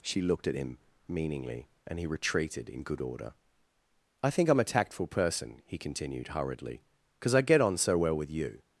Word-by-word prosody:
She 95 Hz, -, -1 dB
looked 90 Hz, 0 st, 0 dB
at -, -, 0 dB
him, 65 Hz, -2 st, -6 dB, 0.3 s
meaningly, 70 Hz, -8 st, -5 dB, 0.2 s
and 80 Hz, -, -7 dB
he 85 Hz, -, -4 dB
retreated 80 Hz, 0 st, -2 dB
in -, -, -10 dB
good -, -, -5 dB
order. 60 Hz, -1 st, -8 dB, 0.9 s
"I 135 Hz, -, +4 dB
think 170 Hz, +2 st, +3 dB
I'm 145 Hz, -4 st, +8 dB
a -, -, +6 dB
tactful 100 Hz, -, 0 dB
person," -, -, -1 dB
he -, -, -8 dB
continued, 65 Hz, -3 st, -7 dB
hurriedly, 65 Hz, -2 st, -6 dB, 0.4 s
"because 125 Hz, +1 st, +2 dB
I 130 Hz, -, +9 dB
get 155 Hz, +2 st, +7 dB
on 95 Hz, -8 st, +3 dB
so 85 Hz, -, +4 dB
well 80 Hz, -2 st, +2 dB
with 75 Hz, -1 st, -4 dB
you. 80 Hz, 0 st, -5 dB
80 Hz, 190 wpm, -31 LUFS, 70-100 Hz, 0.9 s, I